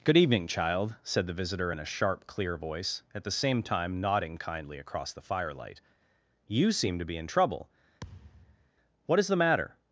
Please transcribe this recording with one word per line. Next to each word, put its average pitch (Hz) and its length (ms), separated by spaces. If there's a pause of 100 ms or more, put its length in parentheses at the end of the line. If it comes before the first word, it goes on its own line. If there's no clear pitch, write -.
'Good 156 140
evening, 120 300
child,' 92 560
said 95 240
the 87 120
visitor 90 320
in 82 80
a 76 60
sharp - 420
clear 90 300
voice, 80 460 (120)
at 101 120
the 104 140
same 131 220
time 92 380
nodding 95 380
kindly 76 400
across 73 340
the - 160
firelight. 71 540 (680)
'You 147 240
seem 90 280
to 85 60
be 82 120
in 80 100
trouble. 170 420 (1400)
What 165 100
is 202 80
the 196 100
matter?' 160 420 (140)